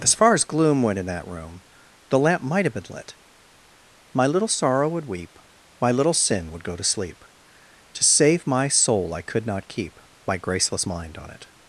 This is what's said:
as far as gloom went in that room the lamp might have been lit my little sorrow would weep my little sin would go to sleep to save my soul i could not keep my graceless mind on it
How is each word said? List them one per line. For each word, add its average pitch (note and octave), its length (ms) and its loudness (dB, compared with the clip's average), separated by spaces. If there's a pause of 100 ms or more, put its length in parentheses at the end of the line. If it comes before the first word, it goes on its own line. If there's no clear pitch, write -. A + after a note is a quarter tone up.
as - 140 2
far A3+ 180 6
as D#3+ 100 2
gloom D3+ 380 2
went G#2+ 160 2
in F#2 80 -4
that F2+ 220 -8
room E2+ 340 -12 (480)
the C#3+ 80 2
lamp D#3 240 2
might F3 240 -2
have C3+ 80 -2
been F#2+ 160 -10
lit - 240 -16 (1000)
my C3 120 4
little F3+ 220 0
sorrow C#3 420 2
would E3 160 -6
weep F2+ 320 -10 (420)
my B2 120 4
little C#3+ 240 2
sin E2 360 0
would E2+ 120 -14
go F2 120 -8
to F#2+ 80 -10
sleep F#2 400 -4 (680)
to - 100 -2
save D#3+ 440 4
my C3+ 200 0
soul F#2+ 460 2
i E2 80 -6
could A2+ 240 -4
not G2 220 -6
keep - 320 -8 (260)
my F#2+ 120 -2
graceless F2+ 500 -2
mind E2 320 -8
on D#2 120 -16
it - 180 -20 (200)